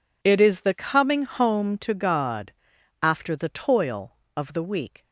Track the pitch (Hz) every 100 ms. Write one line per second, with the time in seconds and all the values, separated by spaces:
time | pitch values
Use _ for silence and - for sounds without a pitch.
0 | _ _ 202 202 208 185 196 185 - 277
1 | 277 285 277 - 240 214 208 208 - 196
2 | 190 160 131 110 98 _ _ _ _ _
3 | 160 160 - 156 165 - - 240 147 107
4 | 98 _ _ - 139 160 170 196 120 _
5 | _